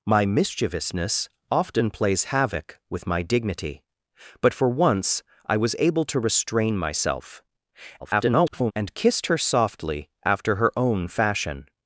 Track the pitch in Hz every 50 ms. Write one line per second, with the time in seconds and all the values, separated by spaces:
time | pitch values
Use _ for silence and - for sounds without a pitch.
0 | _ 104 110 107 104 98 101 139 196 - - - 120 87 90 82 - - - 90
1 | 85 104 - - - - _ _ _ _ 120 151 180 - - - 120 107 - -
2 | 110 101 98 - - - - 135 139 110 92 78 - - - _ _ _ 92 87
3 | - 87 87 85 87 82 117 120 113 104 85 - - 76 69 - _ _ _ _
4 | _ _ _ _ - - - - - 123 - - 135 123 123 139 180 156 107 95
5 | 90 - - - _ _ _ _ _ - 104 107 110 117 - - 151 170 160 160
6 | 156 - - 135 110 110 - - - - 117 117 110 110 107 95 82 76 76 -
7 | - - 67 64 - - - - _ _ _ _ _ _ _ - - - - -
8 | - - 104 107 101 120 117 143 175 - - - 127 113 - 107 104 - _ -
9 | - 233 - - - - 170 156 - - - 123 113 101 - - - 78 76 73
10 | 71 _ _ _ _ 98 101 - - 110 104 95 117 - _ 120 127 127 110 95
11 | 87 85 - - 110 104 104 - - 82 71 67 69 _ _ _ _